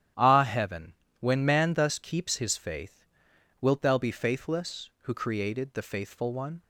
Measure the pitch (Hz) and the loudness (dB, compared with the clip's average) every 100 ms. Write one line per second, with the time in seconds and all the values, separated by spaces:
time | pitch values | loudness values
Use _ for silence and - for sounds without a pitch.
0 | _ - 123 139 131 113 101 85 85 _ | _ 4 8 8 6 0 -2 -6 -14 _
1 | _ _ 120 131 139 147 165 165 151 - | _ _ 0 2 4 2 2 2 0 -2
2 | - 165 - - 110 - - 76 - _ | -6 -6 -4 -6 -4 -4 -6 -8 -10 _
3 | _ _ _ _ _ _ 131 139 143 131 | _ _ _ _ _ _ 0 2 2 2
4 | 120 - 120 131 - 165 175 - - _ | 0 -2 -2 -2 -2 -4 -4 -12 -16 _
5 | - 113 120 107 101 120 135 - - 101 | -8 -6 -2 -2 -2 -4 -6 -8 -6 -6
6 | 101 - 120 123 139 170 | -8 -6 -4 -4 -8 -10